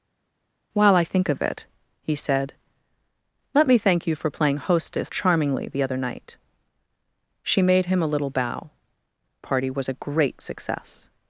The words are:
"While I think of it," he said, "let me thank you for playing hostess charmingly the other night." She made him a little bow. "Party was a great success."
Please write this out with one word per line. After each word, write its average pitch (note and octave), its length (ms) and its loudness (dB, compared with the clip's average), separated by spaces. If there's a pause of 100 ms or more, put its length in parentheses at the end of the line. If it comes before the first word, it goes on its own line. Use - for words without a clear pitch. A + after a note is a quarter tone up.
(720)
"While G#3 220 6
I F3 80 4
think F#3 240 0
of - 140 -2
it," - 240 -4 (340)
he D3+ 160 -4
said, C#3 380 -2 (1000)
"let D4+ 140 4
me B3+ 100 6
thank F3+ 300 0
you D#3+ 80 0
for D3+ 160 -4
playing D3 240 0
hostess D3+ 540 -2
charmingly D3+ 640 0
the C3+ 160 -2
other C3 140 -2
night." - 400 -8 (1040)
She G3 180 0
made F#3 240 4
him F3+ 160 0
a D#3+ 60 0
little C#3+ 240 -2
bow. B2+ 400 -6 (680)
"Party C3 280 -2
was C3 200 -4
a C3 60 -4
great D3 460 -2
success." - 680 -8 (200)